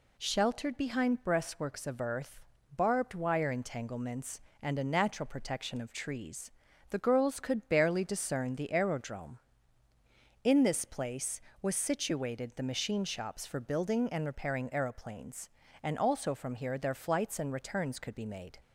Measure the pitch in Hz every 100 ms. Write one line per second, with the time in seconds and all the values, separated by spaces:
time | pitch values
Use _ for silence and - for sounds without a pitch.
0 | _ _ - - 214 240 294 247 269 233
1 | 247 247 - 165 160 - 147 - 143 123
2 | 120 123 143 - - - _ 147 196 254
3 | 247 180 170 165 151 127 123 120 117 120
4 | 123 123 - - - _ 147 139 135 160
5 | 208 - 147 135 - 131 - 123 117 -
6 | - 135 87 - - - _ - - 196
7 | 233 254 277 - - 247 - 156 160 180
8 | 190 196 - 135 127 127 147 165 196 143
9 | - 101 78 - _ _ _ _ _ _
10 | _ _ - _ 156 277 247 160 - -
11 | 123 127 - - - - 196 190 - 285
12 | - 151 127 117 123 - 131 127 - 208
13 | 190 - 110 - - 139 120 147 180 220
14 | 240 165 151 135 147 135 127 143 127 -
15 | - 104 67 - - _ - - 156 156
16 | 226 202 - 135 131 120 131 135 135 135
17 | - 165 220 - 143 131 - 196 156 127
18 | - 113 110 98 90 - _